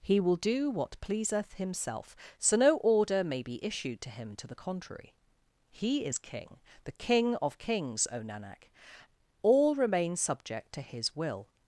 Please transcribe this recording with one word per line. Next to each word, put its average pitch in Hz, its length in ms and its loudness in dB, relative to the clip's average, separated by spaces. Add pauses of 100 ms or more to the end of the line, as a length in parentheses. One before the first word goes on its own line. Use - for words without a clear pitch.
He 202 180 4
will 180 160 4
do 254 340 -2
what 185 300 -6
pleaseth 214 540 -4
Himself; 180 600 -8 (240)
so - 180 4
no 277 200 8
order 208 460 4
may 131 200 -2
be 120 200 -8
issued 139 380 -6
to - 80 -12
Him 110 280 -12
to - 100 -14
the - 80 -12
contrary. - 580 -10 (560)
He 262 360 -2
is 135 120 -4
King, - 420 -12 (260)
the - 60 -8
King 240 440 2
of - 220 -2
kings, 147 540 -2
O 120 100 -6
Nanak; 104 480 -12 (720)
all 285 320 6
remain 180 420 2
subject - 560 -4
to 143 80 -8
His 117 360 -6
will. 120 320 -4 (200)